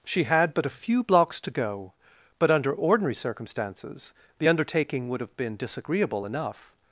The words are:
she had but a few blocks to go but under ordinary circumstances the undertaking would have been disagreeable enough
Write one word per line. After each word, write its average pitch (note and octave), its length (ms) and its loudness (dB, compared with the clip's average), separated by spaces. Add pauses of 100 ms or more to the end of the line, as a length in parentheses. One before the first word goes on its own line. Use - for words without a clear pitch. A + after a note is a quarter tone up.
she - 200 0
had D#3+ 320 4
but D#3 100 0
a C#3 100 -4
few A#3+ 280 0
blocks F3 380 4
to C3+ 100 -8
go G2+ 420 -4 (460)
but D#3+ 100 6
under C#3 240 4
ordinary F#3 400 2
circumstances - 1000 -8 (260)
the D#3 100 2
undertaking D3+ 640 0
would B2 100 -4
have A#2 160 -8
been A2+ 220 -4
disagreeable B2 680 -4
enough A2+ 480 -8 (200)